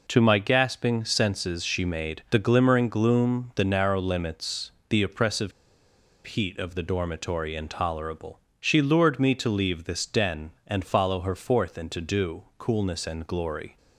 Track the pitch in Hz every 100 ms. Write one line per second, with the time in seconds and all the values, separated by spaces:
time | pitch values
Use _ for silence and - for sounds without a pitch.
0 | - 127 113 104 101 131 131 - 120 117
1 | 110 - 107 98 92 85 - - 90 80
2 | 80 82 _ 113 104 123 127 123 120 107
3 | 113 120 123 123 123 - 95 98 98 95
4 | 92 90 82 76 - - - _ _ 110
5 | 98 - 110 - 101 _ _ _ _ _
6 | _ _ - - 92 - 90 90 82 90
7 | 87 80 - 82 80 80 78 - 87 80
8 | 80 80 - - _ _ - 156 139 160
9 | 165 127 135 127 123 101 95 82 82 -
10 | - 117 98 78 80 _ - 104 - 107
11 | 95 92 92 90 - 120 87 - 82 90
12 | 82 101 90 85 - _ - 107 95 85
13 | - 80 80 87 82 76 80 _ _